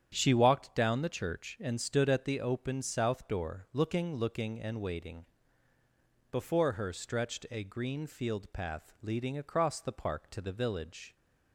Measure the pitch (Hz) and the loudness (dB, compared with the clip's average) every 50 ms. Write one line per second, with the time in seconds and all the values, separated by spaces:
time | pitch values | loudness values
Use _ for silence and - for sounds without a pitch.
0 | _ _ - - - 139 127 117 117 127 139 - - - _ - 117 113 117 131 | _ _ -4 2 4 6 8 10 10 8 8 6 0 -4 _ 2 2 2 2 0
1 | 156 170 - - - 87 80 - - - - _ 202 131 117 117 - - - 143 | -2 -4 -4 -4 -4 -4 -4 -4 -8 -14 -12 _ -4 -4 -2 -2 -4 2 4 4
2 | 139 135 135 127 - 143 139 127 104 123 127 - _ 131 131 135 127 - - 127 | 6 6 4 2 2 -2 -4 -2 0 -2 -2 -2 _ -4 -4 -4 -4 -2 0 2
3 | 113 117 131 - - - 110 90 82 80 85 92 95 _ - 127 160 - - 175 | 2 2 2 0 -2 -2 -2 0 0 -2 -6 -8 -14 _ 0 0 0 2 2 -2
4 | 170 170 160 120 113 113 - - 113 110 110 113 110 107 117 110 101 92 85 85 | -2 -2 -2 -2 -2 -2 -2 -4 -4 -4 -4 -6 -6 -6 -4 -4 -2 -2 -4 -4
5 | 82 85 82 82 85 _ _ _ _ _ _ _ _ _ _ _ _ _ _ _ | -6 -10 -14 -14 -18 _ _ _ _ _ _ _ _ _ _ _ _ _ _ _
6 | _ _ _ _ _ _ - 127 - - 165 170 165 143 104 95 107 92 87 - | _ _ _ _ _ _ -4 -4 -2 2 2 4 4 4 2 0 -4 -4 -4 -8
7 | - - 120 117 120 - - - - - - 110 101 95 - 120 120 127 135 147 | -8 -4 -2 -2 -2 -2 -4 -12 -10 -8 -8 -8 -8 -6 -6 -4 -4 -4 -4 -6
8 | 156 147 - - 127 117 110 104 95 - - - 92 82 78 76 - - - _ | -8 -8 -6 -4 -2 -2 -2 -2 -6 -8 -8 -6 -6 -4 -6 -8 -10 -16 -20 _
9 | - 107 110 120 123 131 135 147 143 - - 170 165 151 - - - 131 - - | -4 -2 -2 -2 -2 -2 -4 -6 -8 -2 0 2 2 2 0 -4 -8 -8 -8 -4
10 | - 87 76 76 - _ - - 92 98 92 107 123 117 101 85 78 82 - - | -4 -4 -4 -4 -8 _ -10 -8 -6 -6 -4 -2 -2 -2 -2 -4 -6 -8 -12 -16
11 | - - _ _ _ _ _ _ _ _ | -18 -18 _ _ _ _ _ _ _ _